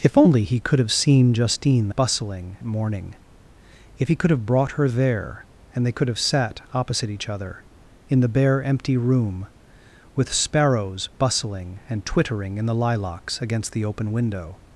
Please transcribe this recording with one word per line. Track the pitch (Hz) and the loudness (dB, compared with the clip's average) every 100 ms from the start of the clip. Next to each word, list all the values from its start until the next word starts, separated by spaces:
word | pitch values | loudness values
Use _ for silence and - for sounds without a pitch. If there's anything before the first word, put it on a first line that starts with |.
If | 143 277 | 4 6
only | 294 127 | 6 6
he | 101 120 | 2 -2
could | - 139 | 2 0
have | 113 | 2
seen | - - 139 123 | 0 4 6 6
Justine | 117 117 - 147 127 104 | 4 0 0 2 2 2
bustling | 101 127 - 104 95 90 98 | 0 0 0 -4 -8 -10 -10
morning! | 117 110 110 101 90 - - - - - - - - - | -6 -4 -2 -4 -8 -16 -20 -20 -20 -20 -20 -20 -20 -6
If | 135 | -2
he | 165 | 2
could | 175 | 2
have | 147 107 | 2 2
brought | 127 135 | 0 0
her | - 139 | 0 0
there, | 120 131 110 - 110 - - - | 2 0 0 -4 -12 -18 -20 -10
and | 127 120 | -2 -2
they | |
could | - 127 | 0 -2
have | 113 | -2
sat | - 143 117 - - | 0 0 -2 -6 -6
opposite | 127 127 117 107 | -4 -2 -4 -4
each | 104 - | -8 -8
other, | 101 95 92 - - - - - | -8 -10 -12 -20 -20 -20 -20 0
in | 135 | 2
the | 123 | 4
bare | 113 135 135 | 4 4 2
empty | 135 135 - 127 | 0 -2 0 0
room, | 120 131 110 92 95 - - - - - - - | 2 2 0 -4 -10 -16 -20 -20 -20 -20 -8 -4
with | 127 | -2
sparrows | - - 156 147 120 98 95 - - | -2 0 2 2 2 -2 -6 -10 -2
bustling | 131 - 110 98 90 92 - | -2 0 -4 -8 -10 -14 -6
and | 110 - | -6 -2
twittering | 170 156 107 98 101 | -2 -2 -4 -4 -4
in | 113 | -2
the | 113 | 0
lilacs | 120 117 95 85 - - | 0 -2 -4 -8 -10 -8
against | 113 113 - | -4 -4 -4
the | 113 107 | -4 -4
open | 104 107 | -4 -4
window! | 113 117 98 80 95 - | 0 -2 -4 -10 -16 -20